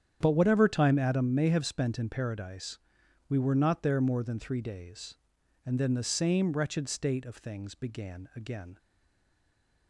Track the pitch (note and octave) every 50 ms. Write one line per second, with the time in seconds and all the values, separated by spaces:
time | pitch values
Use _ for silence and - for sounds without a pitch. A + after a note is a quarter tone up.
0 | _ _ _ _ - D#3 D3+ D#3 F3+ G#3 A3 G#3 A3 G#3 - - D3+ C#3 C#3 C#3+
1 | C3 B2+ B2+ C3 B2+ B2 B2 C#3 D#3 D#3+ E3 E3+ C#3 - - - C3 A#2+ A2+ -
2 | A#2 G#2+ - C3+ B2+ A#2+ A2+ G#2 F#2+ F#2 F#2+ F#2+ - - - _ _ _ _ _
3 | _ _ _ _ _ _ C#3 C3+ B2+ C3+ C3+ C3+ D3 D#3 E3 - - D3 C#3 C3+
4 | C3 C3 B2+ B2 A#2 A#2+ A#2 A2 - - C3+ B2 A2 A#2 G2+ F#2 F2 F2 F2+ -
5 | - - - _ _ _ _ _ _ _ _ _ _ B2+ B2+ B2 C#3 B2+ B2+ B2
6 | A#2 - - - E3+ E3+ F3+ F#3 F#3+ F#3 C#3+ D3+ D3+ - - D#3+ C#3+ - - -
7 | - C#3 C3 C3 B2 A#2+ A2+ - - A#2 G#2 G2+ G2 G#2 - _ - A#2+ A2 -
8 | G#2 F#2 F2+ F2+ F#2 - _ B2 A2 A#2 B2 G#2 F2+ F2+ F#2 _ _ _ _ _
9 | _ _ _ _ _ _ _ _ _ _ _ _ _ _ _ _ _